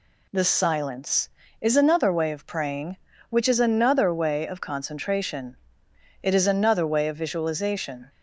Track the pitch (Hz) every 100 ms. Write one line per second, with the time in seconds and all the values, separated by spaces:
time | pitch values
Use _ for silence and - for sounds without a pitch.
0 | _ _ _ 190 180 - 175 156 143 127
1 | 143 - - _ - _ 226 254 294 330
2 | 208 170 160 151 - 165 147 143 160 190
3 | _ _ _ 233 240 233 240 220 240 277
4 | 190 165 156 147 156 180 - 139 135 151
5 | - 196 190 143 127 - _ _ _ _
6 | - - 190 190 185 196 214 202 160 151
7 | 151 151 160 170 160 160 202 202 - 127
8 | 127 _